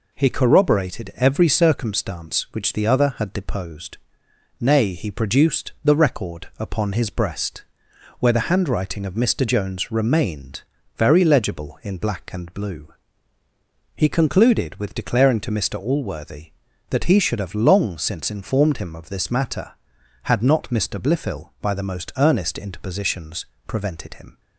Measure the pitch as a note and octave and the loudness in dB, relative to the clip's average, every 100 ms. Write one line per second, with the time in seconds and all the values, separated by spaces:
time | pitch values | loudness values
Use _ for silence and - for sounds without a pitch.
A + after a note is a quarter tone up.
0 | _ - C3+ - B2 D#3+ F3 G#2 F#2 - | _ 0 0 4 6 6 6 0 0 -8
1 | A2+ - C3+ C#3+ E3+ - E3 D3 A#2 G2 | -10 0 0 4 2 4 2 2 -2 -4
2 | - F2 D#2+ - - A2 - - G#2 B2+ | -6 -8 -6 -6 -6 -6 -4 -2 2 2
3 | C#3 - G#2 - - G2+ F2 D#2 - - | 2 0 -6 -4 -2 -2 -4 -10 -14 -18
4 | _ _ _ _ _ _ A#2+ D3 G#2 F2 | _ _ _ _ _ _ 2 4 2 -2
5 | G#2 - G#2+ B2 D#3 - - - D3 D3+ | -6 -4 0 4 2 0 -10 -2 2 4
6 | D3 - F2+ E2+ - - A2 - G2+ G2 | 2 0 -8 -8 -14 -8 -4 0 0 0
7 | A2 - G2 - - - _ _ _ _ | -2 0 -2 -2 -10 -10 _ _ _ _
8 | - - A#2+ A2+ - F#3 E3 G2 F#2+ - | -20 0 2 2 2 0 2 0 -2 -4
9 | G2 F#2+ B2 - B2 A#2 F#2+ F#2 - A2 | -4 -2 -2 0 2 2 0 -6 -4 -2
10 | A2 D#3 A2+ D2 C2 C2+ _ _ _ - | 2 2 0 -4 -12 -16 _ _ _ 0
11 | A2+ F3 E3+ C#3 G#2+ E2 D2+ - G#2 F#2 | 4 6 6 4 2 -6 -10 -10 -8 -4
12 | G#2+ G2 - F2+ E2+ G2 G2+ D#2 C#2+ _ | -4 -4 -8 -10 -8 -6 -6 -8 -12 _
13 | _ _ _ _ _ _ _ _ _ - | _ _ _ _ _ _ _ _ _ -2
14 | D3+ - D#3 F#3 B3 G#3+ E2 - G2+ - | 0 2 4 6 6 4 -2 -6 -8 -6
15 | - B2 C3+ A2+ - G#2+ - G2 G2+ C#3+ | -2 4 4 4 -2 -2 -2 -4 -2 -2
16 | A2+ D#2+ D2+ D2 D#2+ _ _ _ _ B2+ | -2 -8 -8 -14 -16 _ _ _ _ 0
17 | - G3 - G2+ F#2 G#2 A#2+ G3 A#2 E2 | 4 4 4 -2 -2 2 4 4 2 -4
18 | - F2+ - G#2 - C3+ D3+ C#3 F2+ D#2+ | -6 -6 -6 -8 -2 2 2 0 -4 -6
19 | - G2 - A#2+ C3+ - - _ _ _ | -8 -8 -2 -2 -2 -6 -10 _ _ _
20 | _ _ - A2+ A#2+ D#3 - A#2 - - | _ _ -2 2 4 2 0 -2 -2 -4
21 | A#2 E3+ - D2 D2+ _ G#2 F#2+ G2 F#2 | -2 0 -2 -8 -12 _ -4 -4 -4 -6
22 | - - D3 B2 D#2+ - G2 - G2 F2+ | -8 0 2 2 -2 -6 -10 -8 -8 -4
23 | G2 F2+ D#2+ D#2+ - _ - G#2+ F#2+ E2 | -4 -6 -10 -12 -14 _ -6 -4 -4 -6
24 | - - A#1+ _ _ | -12 -16 -18 _ _